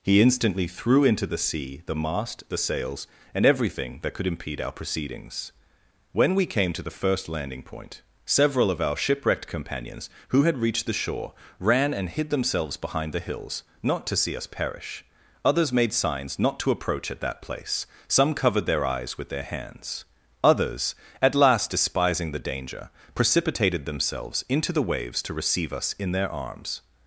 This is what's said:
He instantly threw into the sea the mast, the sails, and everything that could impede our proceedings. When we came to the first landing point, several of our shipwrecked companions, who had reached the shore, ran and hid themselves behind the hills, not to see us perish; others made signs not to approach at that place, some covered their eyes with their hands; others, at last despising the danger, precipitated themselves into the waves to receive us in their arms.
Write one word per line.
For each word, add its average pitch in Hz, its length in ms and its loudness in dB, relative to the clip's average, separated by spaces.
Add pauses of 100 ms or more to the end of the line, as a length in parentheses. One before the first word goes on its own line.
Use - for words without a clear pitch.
He 98 180 6
instantly 104 460 4
threw 131 360 4
into 107 240 4
the 82 100 -4
sea 69 480 -4
the 82 100 -4
mast, 80 520 -4
the - 100 -4
sails, 69 480 -4 (300)
and 101 100 2
everything 90 560 2
that 76 120 -4
could 92 140 -2
impede 76 340 -4
our 67 100 -4
proceedings. 62 800 -8 (640)
When 139 220 4
we 196 100 4
came 95 280 2
to 85 100 -6
the 80 80 -6
first 95 360 0
landing 69 360 -6
point, - 380 -14 (240)
several 131 460 4
of 80 100 0
our 76 140 2
shipwrecked - 520 0
companions, 58 600 -6 (200)
who 139 140 6
had 156 160 2
reached 113 260 0
the 113 80 -2
shore, 57 400 -4 (260)
ran 131 340 2
and 98 160 -2
hid 151 200 -4
themselves 95 480 0
behind 78 360 -4
the 87 60 -2
hills, - 440 -8 (200)
not 156 240 -2
to 104 80 -2
see 78 220 -2
us 62 100 -8
perish; - 560 -8 (400)
others 139 280 4
made 120 200 4
signs 69 460 -2
not 123 220 0
to 139 100 2
approach 82 400 -2
at 67 100 -8
that - 220 -6
place, - 460 -6 (180)
some 143 280 2
covered 104 320 2
their 78 200 2
eyes 64 320 -4
with 71 120 -8
their 69 120 -6
hands; - 640 -10 (400)
others, 87 500 2 (260)
at 131 140 6
last 135 380 6
despising 87 580 2
the 71 80 -4
danger, 65 520 -8 (260)
precipitated 104 680 2
themselves 69 640 -4
into 151 240 0
the 151 100 0
waves 64 420 -2
to - 100 -6
receive 76 400 -2
us - 240 -6
in 92 140 -2
their 95 180 0
arms. 60 520 -8 (240)